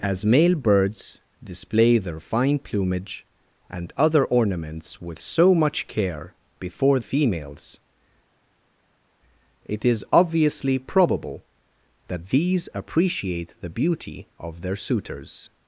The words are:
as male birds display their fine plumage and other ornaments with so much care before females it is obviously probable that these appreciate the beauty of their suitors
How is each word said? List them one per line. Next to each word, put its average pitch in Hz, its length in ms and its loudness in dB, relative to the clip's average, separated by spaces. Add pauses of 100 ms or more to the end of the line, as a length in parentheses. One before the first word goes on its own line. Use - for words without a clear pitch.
as 98 240 0
male 156 300 6
birds 101 640 2 (220)
display 113 560 2
their 87 200 -6
fine 131 380 0
plumage 95 720 -4 (420)
and 87 260 -10
other 151 300 2
ornaments 90 760 -2
with 85 220 -10
so 185 320 4
much 156 320 0
care 87 480 -4 (260)
before 135 420 0
females 90 800 -4 (1800)
it 107 220 -6
is 117 260 2
obviously 156 680 2
probable 101 680 0 (600)
that 87 200 -6
these 175 460 2
appreciate 95 880 -2
the 90 80 -8
beauty 113 580 -4 (120)
of 85 220 -10
their 92 140 -4
suitors - 760 -4 (160)